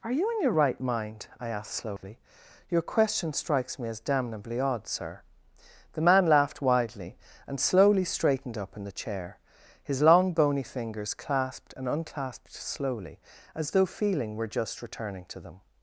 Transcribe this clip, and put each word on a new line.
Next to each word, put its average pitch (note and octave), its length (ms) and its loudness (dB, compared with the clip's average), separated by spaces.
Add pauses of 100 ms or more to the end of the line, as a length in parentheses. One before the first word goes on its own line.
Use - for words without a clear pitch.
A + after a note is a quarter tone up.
"Are A3+ 80 -4
you F4 200 0
in A4+ 100 -2
your C#4 100 4
right D3+ 300 2
mind?" A2 480 -4 (140)
I A#2+ 80 -4
asked G#2+ 240 -6
slowly. G2+ 460 -8 (500)
"Your E3+ 120 2
question F#3+ 520 0
strikes - 480 -2
me A#2 80 -2
as A2+ 100 -6
damnably A#2+ 600 -2
odd, C3 260 -2
sir." F2+ 360 -8 (720)
The D#3 60 -4
man F3+ 260 6
laughed D3 340 4
widely, A#2+ 560 0 (320)
and C3+ 100 -6
slowly F#3+ 460 6
straightened C3 520 0
up G2+ 200 -6
in G2+ 80 -8
the G2+ 80 -8
chair. F#2+ 460 -8 (440)
His C3+ 180 -2
long, F3 320 6
bony C#3+ 300 2
fingers A2 520 -6
clasped - 600 -4
and C3 120 -4
unclasped C#3 640 -6
slowly, A2+ 680 -6 (360)
as D#3 160 -4
though F#3+ 160 4
feeling C#3+ 500 -2
were A2+ 100 -2
just A2+ 360 -4
returning G2+ 420 -6
to - 160 -12
them. F2 200 -14 (220)